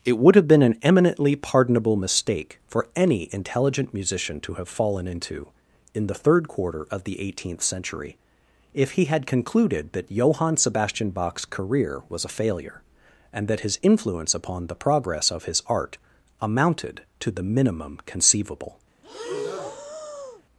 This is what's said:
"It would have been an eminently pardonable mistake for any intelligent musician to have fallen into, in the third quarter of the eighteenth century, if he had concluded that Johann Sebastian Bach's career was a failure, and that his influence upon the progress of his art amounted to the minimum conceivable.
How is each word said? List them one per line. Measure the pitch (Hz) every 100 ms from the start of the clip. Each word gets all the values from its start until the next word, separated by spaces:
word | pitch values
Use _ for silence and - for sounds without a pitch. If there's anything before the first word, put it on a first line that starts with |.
"It | - 117
would | 147
have | 202 151
been | 156
an | 127 110
eminently | 147 180 180 - 143
pardonable | 143 - 135 123 117 110
mistake | 107 92 - - 90 - -
for | _ 113 -
any | - 180 110 82
intelligent | 101 90 120 139 131 131
musician | 101 92 92 - 76
to | -
have | 92 90
fallen | - 110 95 90
into, | 87 - 73 73 _ _ _ _
in | 110 104
the | 98
third | 143 170 156
quarter | - 90 78 78
of | 98
the | 95 95
eighteenth | 98 - 95 82
century, | - 95 - 82 - - _ _ _ _ _
if | - 135
he | - 165
had | 156 131
concluded | 127 120 226 214 85 73
that | 92 -
Johann | 101 131 156 165 156
Sebastian | 123 107 104 - 107
Bach's | 92 87 -
career | - - 95 139 90 69 -
was | 85
a | -
failure, | - 110 87 71 - _ _ _ _ _
and | - 101
that | 110
his | 107 -
influence | 185 214 110 87 78
upon | 85 - 90 85
the | -
progress | - 147 104 78 -
of | 85
his | - 82 -
art | 110 - - _ _ _ _
amounted | 107 113 165 160 - - _ _
to | -
the | 98
minimum | 92 117 131 82 73 71 -
conceivable. | 92 - 107 101 73 - - _ _ - - 480 427 - - - 554 587 622 605 571 539 440 _